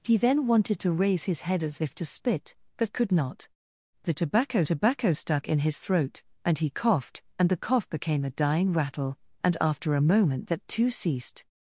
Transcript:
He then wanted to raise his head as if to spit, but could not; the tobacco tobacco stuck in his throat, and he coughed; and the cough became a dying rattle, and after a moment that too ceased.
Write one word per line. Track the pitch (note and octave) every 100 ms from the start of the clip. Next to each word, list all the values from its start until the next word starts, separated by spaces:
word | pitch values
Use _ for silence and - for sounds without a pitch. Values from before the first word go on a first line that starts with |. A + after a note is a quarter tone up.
He | - A3+
then | A#3+ C#4+ B3
wanted | A3+ G#3 G3
to | F3+
raise | E3 G3 F#3
his | - E3+
head | E3 F3+
as | D#3 D3
if | D#3
to | -
spit, | D#3+ - - E3 - - - -
but | A3+
could | - A#3
not; | F3 C3 - - _ _ _ _ _
the | -
tobacco | D#3 D#3 A3 C#4 G#3+
tobacco | D#3 D#3 A3 C#4 G#3+
stuck | D3+ - D3 -
in | D3
his | D3+ -
throat, | - F3+ C3+ - _ -
and | - D#3
he | D#3
coughed; | - A#3+ E3 - - - -
and | F3+
the | F3+
cough | - B3 -
became | D#3 - D3 C#3
a |
dying | C3+ D3 D#3 F#3+
rattle, | E3+ C#3 C#3+ C3+ C#3 - _
and | F3+ E3+
after | D#3+ D3+ D#3
a | D3
moment | D3 G#3 F3+ C3+ -
that | E3 -
too | - B3
ceased. | - F3+ C3 - - _ _